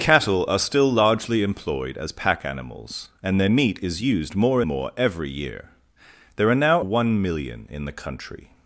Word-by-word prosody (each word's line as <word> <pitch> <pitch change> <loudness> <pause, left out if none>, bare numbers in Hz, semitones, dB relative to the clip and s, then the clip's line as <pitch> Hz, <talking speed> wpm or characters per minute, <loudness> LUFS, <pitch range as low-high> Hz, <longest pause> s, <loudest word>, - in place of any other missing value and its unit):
Cattle 115 - +5
are 100 - +1
still 135 +8 +3
largely 110 0 +2
employed 65 -10 -5
as - - -8
pack - - -1
animals, 65 -3 -10
and 95 0 0
their 95 - +3
meat 120 -4 +2
is 90 +1 -4
used 100 - -1
more 120 +5 +2
more 65 -3 -4
every 80 -4 -1
year. 70 -1 -10 0.7
There 105 +2 +3
are 125 +4 +3
now 160 +3 +5
one 115 0 0
million 75 -9 -6
in 75 0 -10
the 70 - -8
country. - - -13
100 Hz, 175 wpm, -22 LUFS, 75-115 Hz, 0.7 s, Cattle